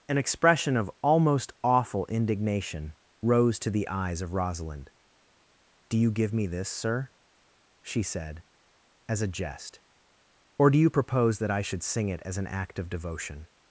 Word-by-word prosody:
An 140 - +2
expression 150 0 +4
of 110 -6 -1
almost 150 -3 +4
awful 120 -5 +2
indignation 100 -8 -2 0.3
rose 120 -1 +4
to - - -2
the 105 -1 -1
eyes 95 -2 -4
of 90 -1 -7
Rosalind. 85 -6 -5 1.0
"Do 115 - 0
you 115 0 +4
give 110 0 -1
me 110 -3 0
this, 90 +3 -5
sir," 120 +3 -3 0.7
she - - -3
said, 80 +1 -7 0.6
"as 110 -1 -2
a 110 - 0
jest? 90 - -8 0.8
or 145 0 +8
do 140 - +5
you 160 +2 +7
propose 125 -6 +2
that 110 -1 -2
I 100 0 0
should 95 -2 -5
sing 110 -4 -1
it 90 - -6
as 95 0 -7
an 100 - -3
act 95 0 -7
of 95 -3 -6
devotion?" 80 -3 -8
105 Hz, 160 wpm, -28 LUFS, 90-120 Hz, 1.0 s, or